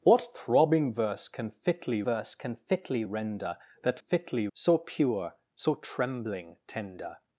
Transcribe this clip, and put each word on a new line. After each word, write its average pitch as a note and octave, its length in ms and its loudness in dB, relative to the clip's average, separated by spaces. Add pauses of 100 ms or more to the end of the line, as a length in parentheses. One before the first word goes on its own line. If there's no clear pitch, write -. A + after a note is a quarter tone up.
What A3+ 320 6
throbbing D3 600 4
verse G#2+ 320 0
can A2 240 -6
fitly E3+ 520 -2
verse G#2+ 300 -2
can A#2+ 220 -8
fitly C#3+ 460 -4
render G#2 540 -4 (260)
That - 160 0
fitly, B2+ 580 -4
so E3+ 240 2
pure, A#2 560 -2 (220)
so - 180 0
trembling A2 840 -6 (100)
tender? F2+ 520 -10 (180)